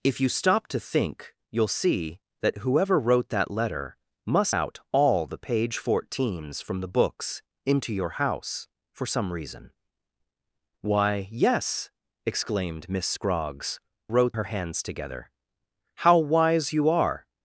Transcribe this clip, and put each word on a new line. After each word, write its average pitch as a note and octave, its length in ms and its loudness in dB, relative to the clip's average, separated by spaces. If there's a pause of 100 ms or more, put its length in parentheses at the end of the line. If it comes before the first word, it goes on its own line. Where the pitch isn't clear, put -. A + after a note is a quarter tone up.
"If C3+ 160 0
you C3+ 100 2
stop - 380 0
to - 120 -4
think, - 560 -2 (160)
you'll A2 240 0
see F#2 460 0 (200)
that G#2 180 0
whoever D#3 400 2
wrote B2 300 2
that G2+ 220 0
letter F2+ 460 -4 (280)
must C#3+ 320 2
out E2 300 -2 (120)
all A#2+ 360 4
the D#2+ 100 -8
page A#2 400 -2
fourteens F2+ 880 -2
from F#2+ 180 -4
the F#2 60 -6
books - 560 0 (220)
into C#3 280 0
your F#2 180 -2
house, - 560 -4 (240)
for - 140 -6
some G#2 260 -2
reason." C#2 400 -10 (1080)
"Why, G#2 480 0
yes!" D#3 640 -2 (340)
exclaimed F#2 640 -4
Miss F#2+ 160 -2
Scroggs, D#2 720 -4 (260)
wrote B2 300 2
her G#2 200 -4
hands F2 320 -4
together. C#2+ 480 -8 (640)
"How F3 240 6
wise D#3+ 540 2
you D3+ 160 4
are!" A2 400 0 (160)